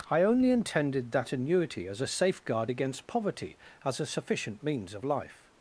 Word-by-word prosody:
I 155 +4 +5
only 250 +5 +6
intended 145 - +1
that 130 -3 0
annuity 150 - 0
as 100 +6 -7
a 135 - 0
safeguard 130 -11 +1
against 135 +1 -3
poverty, 215 -7 -3 0.3
as - - -1
a - - -1
sufficient 110 +1 -3
means 125 - -3
of 100 - -11
life. 140 -2 -4
140 Hz, 170 wpm, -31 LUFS, 125-185 Hz, 0.3 s, only